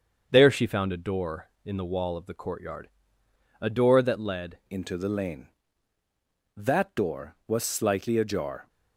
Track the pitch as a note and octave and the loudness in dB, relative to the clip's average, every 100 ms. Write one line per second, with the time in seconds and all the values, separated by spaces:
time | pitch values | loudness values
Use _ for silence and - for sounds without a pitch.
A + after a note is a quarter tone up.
0 | _ _ _ B2+ C#3 - A2+ G#2+ F#2+ F2 | _ _ _ 8 8 6 -2 -2 -2 -4
1 | F2 F#2+ F2 D#2+ - _ - G2 F2+ F#2 | -4 -4 -4 -8 -14 _ -8 -8 -4 -4
2 | F2+ E2+ F2 E2+ F#2+ E2+ D#2+ D2+ - _ | -4 -6 -10 -10 -8 -8 -10 -14 -16 _
3 | _ _ _ _ _ _ A2+ A2+ B2 C3 | _ _ _ _ _ _ -4 4 6 6
4 | B2 G#2 G#2+ F#2 F2 - _ G2 F2+ F2+ | 4 -2 -4 -6 -8 -14 _ -10 -6 -4
5 | G2 G#2 F#2+ D2 C2 _ _ _ _ _ | -2 -2 -4 -8 -16 _ _ _ _ _
6 | _ _ _ _ _ - G#2 D#3+ G3 - | _ _ _ _ _ -6 0 0 0 -2
7 | F2+ C2+ D2+ _ - A2+ - - G#2+ G2 | -2 -2 -12 _ -4 -2 -2 0 0 0
8 | A#2+ A2+ G#2 G2 C#2+ C2 - _ _ | 0 0 0 -2 -4 -8 -16 _ _